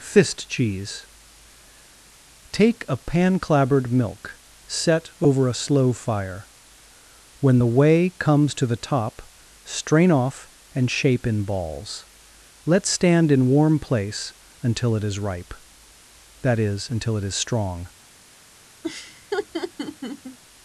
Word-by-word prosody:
Fist - - +2
Cheese 100 -5 -4 1.5
Take 215 +4 +3
a 130 - -2
pan 180 +8 +1
clabbered 140 -5 +2
milk. 125 -2 -3 0.3
Set 165 -1 0
over 135 -4 +4
a 125 - -1
slow 130 0 +1
fire. 100 -4 -6 0.9
When 130 -3 +5
the 120 0 +4
whey 155 +9 +5
comes 150 -5 +2
to 135 - -1
the 120 0 -2
top, - - -4 0.4
strain 165 +4 +3
off 130 -3 0 0.2
and 125 -2 0
shape 125 -1 +1
in 105 -3 -1
balls. 95 -6 -8 0.6
Let 190 +6 +2
stand 170 -4 +4
in 130 -2 +4
warm 150 +3 +4
place 105 -8 -4 0.3
until 115 -1 0
it 105 - -3
is 100 -1 -4
ripe 95 -4 -8 0.9
that 120 -3 +1
is, 100 +1 -3
until 115 -2 -3
it 100 - -5
is 95 -2 -5
strong. 90 -7 -3
125 Hz, 115 wpm, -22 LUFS, 105-150 Hz, 1.5 s, When